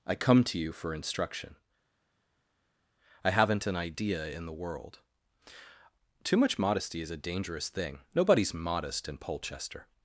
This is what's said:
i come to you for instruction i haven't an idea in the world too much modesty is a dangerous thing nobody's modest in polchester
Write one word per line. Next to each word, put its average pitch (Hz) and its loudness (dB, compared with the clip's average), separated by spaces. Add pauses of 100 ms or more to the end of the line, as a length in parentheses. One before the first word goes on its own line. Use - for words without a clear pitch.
i 95 0
come 127 8
to - -4
you 80 -2
for 80 -6
instruction - -4 (1700)
i 95 4
haven't 107 4
an 95 -2
idea 85 -4
in 80 -8
the 80 -10
world 80 -10 (1200)
too - 2
much 254 2
modesty 98 0
is 80 -8
a 85 -6
dangerous 85 -4
thing 73 -6 (140)
nobody's 170 4
modest 82 -4
in 71 -8
polchester - -8 (180)